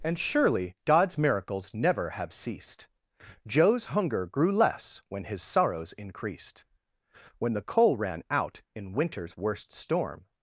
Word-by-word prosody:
And 165 Hz, +2 st, -1 dB
surely 165 Hz, -, +2 dB
God's 170 Hz, +4 st, +5 dB
miracles 100 Hz, -, -1 dB
never -, -, 0 dB
have -, -, -6 dB
ceased -, -, -7 dB, 0.6 s
Joe's 190 Hz, -, +4 dB
hunger 175 Hz, -, -1 dB
grew 155 Hz, -, +2 dB
less 225 Hz, +3 st, +1 dB
when 100 Hz, 0 st, -8 dB
his 100 Hz, -4 st, -5 dB
sorrows 80 Hz, -2 st, +1 dB
increased. 100 Hz, -3 st, -10 dB, 0.8 s
When 120 Hz, -1 st, -1 dB
the 105 Hz, -, -5 dB
coal 230 Hz, -, +5 dB
ran 95 Hz, -6 st, -4 dB
out -, -, -1 dB, 0.2 s
in 100 Hz, -3 st, -11 dB
winter's 110 Hz, -, -3 dB
worst 105 Hz, +3 st, -5 dB
storm 80 Hz, +4 st, -3 dB
110 Hz, 140 wpm, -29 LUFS, -, 0.8 s, God's